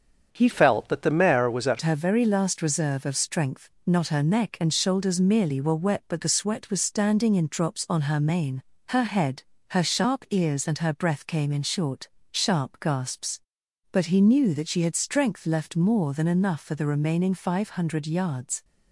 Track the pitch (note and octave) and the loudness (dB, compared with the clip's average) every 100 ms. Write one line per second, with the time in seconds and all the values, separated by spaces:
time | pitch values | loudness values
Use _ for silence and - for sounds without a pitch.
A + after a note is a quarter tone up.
0 | _ _ _ - A#3+ - D3 A2 - C#3+ | _ _ _ 2 2 6 6 6 -2 -2
1 | E3 D#3 F#3 C3 B2 A#2+ A#2+ A#2 D#3+ D3+ | 0 4 4 4 2 0 -2 0 0 0
2 | F3 A3 A3+ G3 F#3+ - D#3+ D3 D3+ C3+ | 0 2 2 2 0 -2 -2 0 -2 -2
3 | C#3+ C3+ - - C3+ - - _ - F3 | -4 -4 -4 -2 -2 -4 -18 _ 0 0
4 | D#3+ D3 D3 A3 G#3+ - E3 - F#3+ F#3+ | 2 0 2 0 -2 -2 -2 0 0 0
5 | F#3+ F3+ F#3 A3 E3+ C3+ D3 D#3+ F#3+ G3+ | 0 2 2 2 2 -2 -2 0 -2 -4
6 | _ E3 D#3+ - G3+ A3+ - F#3+ - - | _ -6 -2 -2 -2 -6 -6 -4 -2 0
7 | G#3 G#3+ A3+ F#3+ D#3 - E3 - - E3 | 2 2 2 2 0 -2 -4 -4 -4 -2
8 | C#3+ D3+ D3+ F3 C#3+ C3 - - - B3+ | 0 0 0 0 -2 -6 -12 -20 -4 -2
9 | A3 G3 C#3+ C3+ _ - _ F#3 E3 - | 0 0 -2 -4 _ -20 _ -2 0 0
10 | A#3+ C4+ - G3+ E3 C#3 - D3+ E3 D3 | 0 -2 -2 0 0 0 -2 -2 -2 0
11 | F3 C#3+ - D#3+ D3 D3 C#3 - D3+ C3 | -2 -2 -4 -4 -2 -2 -4 -2 -4 -4
12 | - - - - - E3+ C3 - E3+ C3+ | -14 -20 -10 -4 0 0 -2 -4 -2 -2
13 | B2+ - - - _ _ _ _ _ G3 | -4 -8 -10 -12 _ _ _ _ _ -2
14 | E3 F#3+ G3+ C#4 B3 C#3+ D#3+ F3+ E3+ - | 2 4 6 6 2 0 -4 -2 -2 -2
15 | - C#4+ C4 F3+ E3 D#3+ - E3+ F#3 A#3 | -2 0 0 -2 -2 -2 -2 0 2 2
16 | D3 C#3+ D#3+ F3 G3 D3+ - D3 D3 D3 | 0 0 0 2 0 -4 -6 -4 -2 0
17 | D3+ E3 F#3 F#3 - F3+ G#3+ - E3 D#3 | 0 0 0 -2 -2 -2 -4 -4 -4 -4
18 | D#3 E3+ F#3 B2+ C3 - _ _ _ | -4 -4 -4 -6 -8 -12 _ _ _